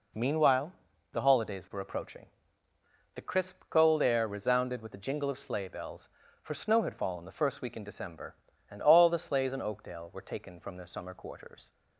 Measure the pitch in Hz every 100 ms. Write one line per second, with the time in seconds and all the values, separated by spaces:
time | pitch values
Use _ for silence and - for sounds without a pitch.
0 | _ 107 127 156 151 131 160 - _ _
1 | _ 120 131 131 107 98 - 98 98 -
2 | - - - _ _ _ _ _ _ _
3 | _ - - 190 185 - _ 160 160 156
4 | 131 117 110 101 123 127 127 120 107 104
5 | 131 147 139 131 - 110 95 87 82 85
6 | - _ - _ - - - 226 160 -
7 | 95 87 87 - 143 - 120 113 101 -
8 | 95 82 78 - _ _ _ 104 - 170
9 | 170 165 - 135 131 131 104 101 - 85
10 | 85 95 - - - 87 101 90 87 104
11 | 90 92 82 71 - - - _ _